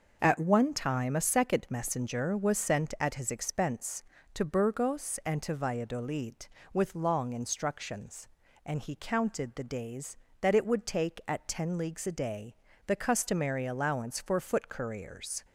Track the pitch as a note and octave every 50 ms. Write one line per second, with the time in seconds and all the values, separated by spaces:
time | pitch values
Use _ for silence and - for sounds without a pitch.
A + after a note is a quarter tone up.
0 | _ _ _ _ - D#3+ - - D#3+ F3 G3+ G#3+ B3 D4+ D4 - - C#3 C3 B2+
1 | B2+ B2+ C#3 D#3 - - - B3 B3+ - - - - - B2+ A#2+ A2+ - - B2+
2 | B2 A#2+ - A#2+ C3 E3 G3+ G#3 G3 G3+ G#3 - - - D#3 D3 D#3 - - -
3 | D3 D3 - - B2+ - B2 - - - - - F#3 D#3 A#2+ A2+ - - - -
4 | - - - - - - - - G3 D3+ - F#3+ G3+ A3 A3 - A#3+ B3+ C#4+ D4+
5 | - - - - - D#3 D#3 D3+ - - D#3+ C#3 C#3 C3 A#2+ A#2+ A#2 A2 B2+ B2
6 | A#2+ B2+ D3+ D3+ B2 A2+ - _ - - - - - - - F#3 G3 - - E3+
7 | D#3+ E3+ E3+ D3+ B2 B2 A#2+ A#2+ A#2+ - - - - D3 - - - - A#2 G2+
8 | G#2+ - - - - - - _ _ _ _ _ _ - D3+ D3+ - - C#3+ _
9 | - - A#3 A3+ A3+ G#3+ - - C3+ A#2+ A#2 - C3 A#2 C3+ B2 A#2 A#2 A#2+ C3
10 | C#3+ - - - - _ - _ - F#3+ G3 A3 - G#3 A#3+ G#3+ - - - F3+
11 | D#3+ E3 - - - - D3+ - _ - - - D#3+ E3+ F3+ E3+ E3 E3 E3 -
12 | - F#3+ E3+ - C#3 A#2 G#2+ G#2 G#2 A#2 - _ _ - - _ _ - G3+ -
13 | - - A#3+ - - - G3 E3+ D3+ C#3 C3+ C3 B2+ B2+ B2+ B2+ C#3+ D3+ D3 B2+
14 | A2+ A#2+ - - - - F#3+ F3+ - - - - - - - - B2+ A2+ A2 G#2
15 | F2 F2 F2+ F2 - - - - - _